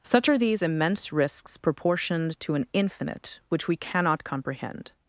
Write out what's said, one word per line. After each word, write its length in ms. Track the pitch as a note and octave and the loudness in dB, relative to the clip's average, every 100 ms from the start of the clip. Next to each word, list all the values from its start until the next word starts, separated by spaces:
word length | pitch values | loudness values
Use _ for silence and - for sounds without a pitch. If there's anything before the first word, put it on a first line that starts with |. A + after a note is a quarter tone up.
Such 260 | - B3 C4+ | 4 4 4
are 100 | C#4+ | 4
these 240 | A#3 A3 | 2 2
immense 500 | E3 D#3+ D#3+ G3+ - | 0 2 2 0 -2
risks 460 | D3+ D3 - - - | 0 0 -2 -10 -2
proportioned 800 | - D3 E3+ F3 - E3+ D#3+ D#3+ | -2 0 0 0 0 0 -2 -4
to 140 | - | -2
an 120 | D3 - | -2 0
infinite 680 | G3+ G3 - - - - - _ | 0 -2 -2 -8 -8 -12 -18 _
which 180 | E3 - | -2 0
we 80 | E3 | -2
cannot 480 | - F#3 F3 D#3 | 0 0 2 0
comprehend. 680 | - C#3 C3 C3+ - - - _ | -2 -6 -6 -8 -10 -10 -16 _